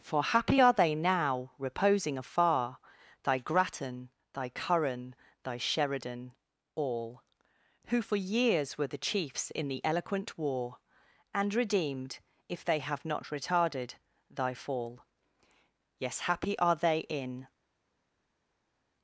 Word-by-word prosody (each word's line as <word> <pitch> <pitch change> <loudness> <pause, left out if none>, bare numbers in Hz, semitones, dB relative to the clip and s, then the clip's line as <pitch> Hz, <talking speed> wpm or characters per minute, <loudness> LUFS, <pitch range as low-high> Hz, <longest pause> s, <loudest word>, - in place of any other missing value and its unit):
For 150 -2 0
happy 230 - +5
are 250 -1 +10
they 170 -9 +4
now 145 -7 +1
reposing 150 +2 +2
afar, 155 -1 +2 0.5
Thy 135 -1 +3
Grattan, 130 -5 -1 0.2
thy 130 -2 -5
Curran, 125 -4 -1 0.3
thy 125 -2 -5
Sheridan, 125 -3 -1 0.4
all 120 -4 -4 0.7
Who 240 0 +2
for 210 - -1
years 195 - +2
were 145 -2 0
the 145 0 -9
chiefs 170 -7 -1
in 150 - -3
the 130 -1 -4
eloquent 185 +6 -1
war, 130 -5 -3 0.6
And 200 0 +1
redeemed, 165 - 0 0.3
if 175 - -7
they 165 -3 +2
have 145 0 -4
not 155 -2 -3
retarded, 150 -4 0 0.3
thy 130 -1 -2
fall. 125 -2 -6 1.0
Yes, 130 -1 -3
happy 175 +3 0
are 175 -1 +5
they 160 0 +3
in 130 -3 -6
145 Hz, 120 wpm, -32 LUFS, 130-175 Hz, 1.0 s, are